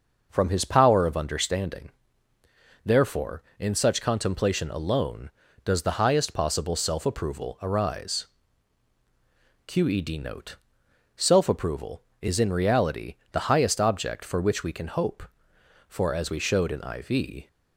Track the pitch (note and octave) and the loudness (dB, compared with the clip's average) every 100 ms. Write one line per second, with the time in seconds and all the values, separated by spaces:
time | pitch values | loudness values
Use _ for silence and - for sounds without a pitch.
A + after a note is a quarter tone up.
0 | _ _ _ - F#2 F#2 - C3+ C3 G#2 | _ _ _ 0 2 0 2 6 8 6
1 | E2+ D#2 D2 D2+ - F2+ F#2+ - - _ | 4 0 -4 -4 -2 -2 -4 -8 -16 _
2 | _ _ _ _ _ _ _ _ - A#2+ | _ _ _ _ _ _ _ _ 4 4
3 | C#3 E2 A#1 - _ _ G#2 G2+ A#2+ - | 4 0 -6 -10 _ _ -2 2 2 2
4 | - A#2 G2 F2+ G2+ F#2 D#2+ D#2 D#2+ C3 | 0 0 0 2 0 0 -4 -4 0 0
5 | D2+ A1 - _ _ _ - F#2 - - | 0 -6 -16 _ _ _ -2 0 0 2
6 | A2+ D3 - - D#2 - E2 E2 - D#2+ | 2 2 0 -2 -2 -2 -2 -4 -2 -2
7 | C#3 - D#2+ C#2 C2 - F#2+ G#2 F#2+ C2 | -2 -2 -6 -6 -10 -8 -4 -2 -2 -4
8 | - - - _ _ _ _ _ _ _ | -6 -8 -8 _ _ _ _ _ _ _
9 | _ _ _ _ _ _ - F3+ D#3 G2 | _ _ _ _ _ _ -4 0 2 0
10 | D#2+ D#2+ B1 G1+ - - _ _ _ _ | -2 -6 -8 -10 -14 -20 _ _ _ _
11 | _ - - F3+ - F#2+ F2 C#2 A1 - | _ -6 4 6 6 -2 -2 -4 -8 -14
12 | _ _ F#2 F#2 G#2+ F2+ F#2+ B2 E2+ A#1 | _ _ -4 0 2 2 2 2 2 -4
13 | A1+ - _ - - C#3+ B2 - G#2+ G2+ | -10 -16 _ -10 0 2 2 2 0 0
14 | - A#1 - F2+ F#2+ - F2+ - E2+ - | -6 -8 -4 0 0 0 -6 -8 -6 -2
15 | F3 - - _ _ _ _ _ _ - | -4 -6 -20 _ _ _ _ _ _ -4
16 | F2+ D2+ E2+ D#2 - G2+ E2 D2 - A#1+ | -2 -2 -4 -4 0 2 2 -2 -8 -10
17 | - B2+ E2+ - - _ _ | -2 -2 -2 -10 -16 _ _